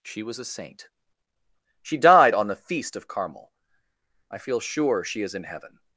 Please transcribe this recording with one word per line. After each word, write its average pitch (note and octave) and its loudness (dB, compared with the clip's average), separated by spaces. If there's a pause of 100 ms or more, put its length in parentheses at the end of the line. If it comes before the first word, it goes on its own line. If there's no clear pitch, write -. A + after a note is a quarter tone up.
She - -10
was A#2 -10
a B2 -12
saint. - -16 (920)
She D#3 -6
died D3 8
on G#2 0
the G2 -4
feast - -10
of - -12
Carmel. D#2 -10 (760)
I G#2 -14
feel B2 -4
sure A#2+ -2
she G#2+ -8
is F#2+ -6
in F#2 -10
Heaven." - -16 (160)